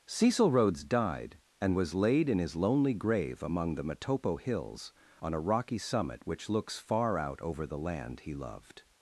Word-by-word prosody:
Cecil 230 -4 +5
Rhodes 100 - +4
died, 105 +6 -1 0.2
and 95 -2 +2
was 90 -3 0
laid 125 - +4
in 95 - +3
his 85 -2 -3
lonely 130 - +3
grave 110 - -1
among 85 -1 -1
the - - -5
Matopo 125 - -2
Hills, - - -6 0.3
on 80 +1 -4
a 80 - -1
rocky 110 +8 0
summit 100 - -3
which 80 0 -6
looks 105 0 -2
far 110 -3 +1
out 70 -3 -5
over 80 -1 -5
the 75 0 -7
land 75 -6 -6
he 75 - -9
loved. 70 - -12
95 Hz, 180 wpm, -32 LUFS, 80-120 Hz, 0.3 s, Cecil